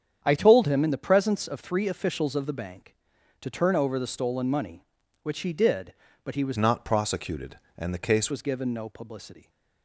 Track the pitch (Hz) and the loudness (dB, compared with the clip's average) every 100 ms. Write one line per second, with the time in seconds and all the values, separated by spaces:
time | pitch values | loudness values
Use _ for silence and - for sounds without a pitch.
0 | _ _ 143 147 208 240 156 139 156 135 | _ _ 0 4 8 8 8 2 0 -2
1 | - 196 208 202 - 139 - 180 208 180 | 4 4 4 -2 -4 -10 -4 -2 -2 -4
2 | 185 - 147 143 139 135 98 92 - _ | -4 -2 -2 -2 -6 -8 -10 -14 -20 _
3 | _ _ _ _ 131 - 175 180 139 131 | _ _ _ _ -12 0 2 2 0 -2
4 | 127 - 123 127 127 143 95 85 _ _ | -6 -4 -4 -2 -2 -2 -4 -12 _ _
5 | _ _ 151 147 180 156 214 101 92 _ | _ _ -8 -6 -6 2 2 2 -8 _
6 | _ _ - 143 135 113 110 120 - 107 | _ _ -8 -4 -4 2 2 2 0 0
7 | 107 90 - 76 65 - _ - 87 90 | 0 -4 -6 -8 -10 -16 _ -8 -6 -6
8 | - 110 - 131 139 127 127 117 110 - | 0 0 0 -6 -6 -4 -4 -6 -10 -14
9 | 110 107 - 80 _ _ _ _ | -16 -16 -16 -20 _ _ _ _